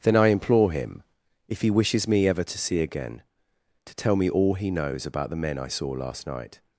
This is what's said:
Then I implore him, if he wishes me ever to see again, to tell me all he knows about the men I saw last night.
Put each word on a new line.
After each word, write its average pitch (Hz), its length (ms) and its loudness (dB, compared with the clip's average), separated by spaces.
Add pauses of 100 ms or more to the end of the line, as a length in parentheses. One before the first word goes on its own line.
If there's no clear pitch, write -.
Then 110 120 4
I 110 140 8
implore 107 420 4
him, 60 320 -6 (440)
if 104 140 -6
he 113 80 2
wishes 104 380 2
me 104 200 4
ever 90 160 0
to - 140 -8
see - 240 -2
again, 64 400 -6 (640)
to - 80 -20
tell 104 220 0
me 92 160 2
all 95 240 2
he 98 180 -4
knows 71 340 -4
about 73 240 -6
the 82 60 -6
men 78 220 -4
I 65 100 -8
saw 71 220 -6
last 65 360 -8
night. 62 340 -10 (200)